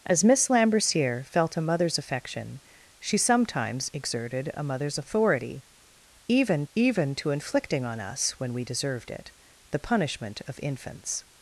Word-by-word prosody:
As 180 Hz, -2 st, +5 dB
Miss 265 Hz, +5 st, +8 dB
Lambercier 200 Hz, -, +3 dB
felt 165 Hz, +1 st, +1 dB
a -, -, 0 dB
mother's 165 Hz, -1 st, +1 dB
affection, 130 Hz, -, -7 dB, 0.4 s
she 210 Hz, -, 0 dB
sometimes 175 Hz, -, +2 dB
exerted 130 Hz, -2 st, -4 dB
a 150 Hz, -, -7 dB
mother's 145 Hz, +2 st, -3 dB
authority, 215 Hz, +10 st, 0 dB, 0.6 s
even 225 Hz, -, +3 dB
even 210 Hz, -, +2 dB
to 150 Hz, +2 st, -2 dB
inflicting 150 Hz, -, -1 dB
on 115 Hz, -2 st, -6 dB
us 110 Hz, +7 st, -1 dB
when 130 Hz, -2 st, -7 dB
we 125 Hz, 0 st, -4 dB
deserved 125 Hz, -1 st, -4 dB
it, -, -, -12 dB, 0.4 s
the 150 Hz, -, -1 dB
punishment 125 Hz, -, -2 dB
of 140 Hz, -, -10 dB
infants. 140 Hz, -3 st, -6 dB
145 Hz, 140 wpm, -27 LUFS, 130-205 Hz, 0.6 s, Miss